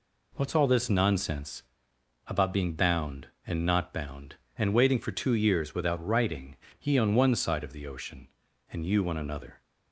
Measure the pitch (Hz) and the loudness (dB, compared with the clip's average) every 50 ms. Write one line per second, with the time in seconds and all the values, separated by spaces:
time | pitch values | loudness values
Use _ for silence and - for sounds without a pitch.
0 | _ _ _ _ _ _ _ - 139 - - 160 147 123 127 120 - - 101 92 | _ _ _ _ _ _ _ -6 -4 0 4 4 4 6 4 2 2 2 4 4
1 | 95 101 101 90 - - 78 73 71 - - - _ _ _ _ _ _ _ _ | 4 4 2 0 0 -2 -4 -4 -6 -8 -12 -16 _ _ _ _ _ _ _ _
2 | _ _ _ _ _ - 92 - 98 92 90 101 92 87 80 78 92 87 85 82 | _ _ _ _ _ -4 0 0 0 2 2 0 0 0 0 4 4 4 4 4
3 | 78 73 69 69 69 - _ _ _ - 87 82 85 87 90 90 85 - - 78 | 2 -2 -6 -10 -12 -16 _ _ _ -4 -2 0 2 2 2 2 0 -2 -6 -8
4 | 73 69 69 69 69 69 - _ _ _ _ - 110 101 101 117 131 131 135 117 | -6 -6 -10 -12 -14 -16 -18 _ _ _ _ -2 0 2 4 4 4 4 2 0
5 | - - 101 - - 131 120 110 104 107 95 85 78 - - 90 82 87 87 82 | -2 -6 -8 -4 -2 0 0 2 2 2 2 0 -2 -4 -6 -2 -2 -2 -2 -2
6 | 82 92 110 120 120 98 80 67 65 65 - _ _ - - _ - 147 143 131 | -2 -2 0 0 0 -2 -4 -8 -10 -14 -18 _ _ -20 -20 _ -4 0 2 2
7 | 113 104 104 117 131 131 120 - - - 80 76 73 67 69 76 71 69 65 64 | 2 4 4 4 4 4 2 0 0 -2 -2 -2 -4 -8 -10 -10 -10 -10 -10 -10
8 | - - - 65 67 _ _ _ _ _ _ _ _ _ - 85 80 90 104 104 | -12 -14 -14 -16 -20 _ _ _ _ _ _ _ _ _ -8 -6 -2 0 0 2
9 | 92 87 82 78 76 73 73 71 67 - - _ _ _ _ _ _ _ | 2 0 -2 -2 -4 -4 -6 -6 -8 -12 -18 _ _ _ _ _ _ _